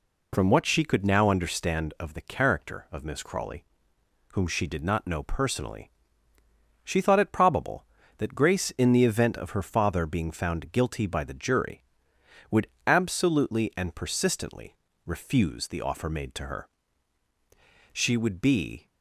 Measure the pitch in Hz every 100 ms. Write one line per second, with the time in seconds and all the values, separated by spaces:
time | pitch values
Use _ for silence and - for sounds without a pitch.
0 | _ _ _ - 95 98 - - 156 113
1 | 98 101 104 95 87 - 87 80 78 -
2 | 80 80 - - 135 98 - - - 76
3 | 76 71 - - 53 - _ _ _ _
4 | _ _ _ - 87 - 85 76 82 107
5 | - 80 69 - 135 - 60 53 - _
6 | _ _ _ _ _ _ _ _ - 190
7 | 190 196 202 - 185 110 - - _ _
8 | _ _ 107 - 151 190 - - 123 123
9 | 123 107 117 - 85 104 - 113 104 87
10 | 80 85 80 - 87 85 82 120 123 -
11 | 101 82 69 67 - 127 - - _ _
12 | _ _ _ - - 110 - _ - 165
13 | 180 - 180 151 131 110 110 - 90 -
14 | 87 - 190 - - - 55 _ _ _
15 | - 82 - 135 85 58 - 80 60 69
16 | 80 78 67 - 69 57 - _ _ _
17 | _ _ _ _ _ _ _ _ _ -
18 | - 120 113 90 135 123 62 58 _ _